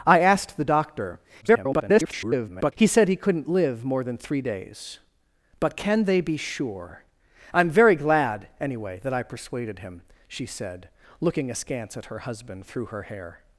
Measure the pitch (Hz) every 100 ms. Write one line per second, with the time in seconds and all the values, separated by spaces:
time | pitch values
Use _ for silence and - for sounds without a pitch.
0 | - 175 180 196 - - 147 151 151 -
1 | 95 85 _ - - 226 190 160 123 214
2 | - - 107 127 107 90 147 - 220 233
3 | 190 185 202 170 135 185 156 117 131 131
4 | 123 117 - 143 127 98 101 104 - -
5 | _ _ _ _ _ _ 160 - 202 214
6 | 196 185 165 151 - - 135 95 87 -
7 | _ _ _ _ - 175 175 160 233 165
8 | 147 156 131 107 - _ 143 120 101 92
9 | 139 127 120 123 - 127 117 95 98 87
10 | _ - _ - 123 - 104 90 95 _
11 | _ _ 165 160 131 113 - 131 107 120
12 | - 110 127 110 120 95 95 135 107 107
13 | 98 104 85 82 _